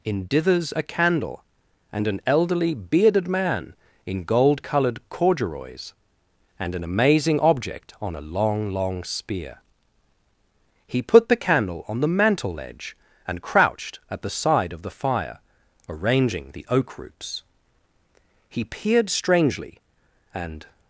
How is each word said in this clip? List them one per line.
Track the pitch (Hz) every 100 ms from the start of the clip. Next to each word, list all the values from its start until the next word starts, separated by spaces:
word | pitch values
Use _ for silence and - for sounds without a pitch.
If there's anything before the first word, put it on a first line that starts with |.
In | - 101 92
dithers | 143 170 175 165
a | -
candle, | - - 170 170 85 - _ _ _ _ _
and | 104 107
an | 98
elderly, | - 147 175 156 170
bearded | 139 90 165 214 196 175
man | 185 185 107 69 - _ _
in | - 95
gold | 85 113 135 143
coloured | - 143 131 113 _
corduroys, | - 180 160 98 71 64 64 - _ _ _ _ _ _ _
and | 90
an | 87
amazing | 85 95 135 156 147 151
object | 160 147 - - - -
on | 101
a | 78
long, | 76 90 107 104 104
long | 95 95 92
spear. | - - - 95 71 58 _ _ _ _ _ _ _ _ _ _ _ _ _
He | 127
put | - 226 226
the |
candle | 240 - 151 95 82 -
on | 117
the | 151
mantel | 185 214 202 -
ledge, | 78 64 58 - - _ _ -
and | 87
crouched | - 208 156 - - - _
at | 98
the | 101
side | - 156 147 90
of | 82
the | 87
fire, | - 135 120 69 57 _ _ _ _ -
arranging | 78 98 131 127 90 67
the | - -
oak | 127 135 -
roots. | 65 _ - - _ _ _ _ _ _ _ _ _ _ _
He | -
peered | 107 - 208 233 208
strangely | - - 175 151 101 69 - _ _ _ _ _
and | 92 85 78 - _